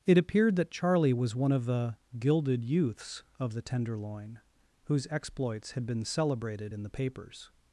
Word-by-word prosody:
It 180 -1 +9
appeared 205 +4 +5
that 170 -2 +1
Charlie 175 -6 +4
was 120 -2 -1
one 140 +2 +3
of 135 -3 +2
the 120 -2 -1 0.2
"gilded 135 -1 +2
youths" 140 -5 -1 0.2
of 125 -4 -3
the 115 - -5
Tenderloin, 110 -2 -6 0.5
whose 145 -2 0
exploits 135 -7 -4
had 130 -3 -5
been 115 -2 -3
celebrated 115 -7 -2
in 105 -1 -9
the 105 - -8
papers. 130 +4 -7
125 Hz, 165 wpm, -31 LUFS, 115-150 Hz, 0.5 s, It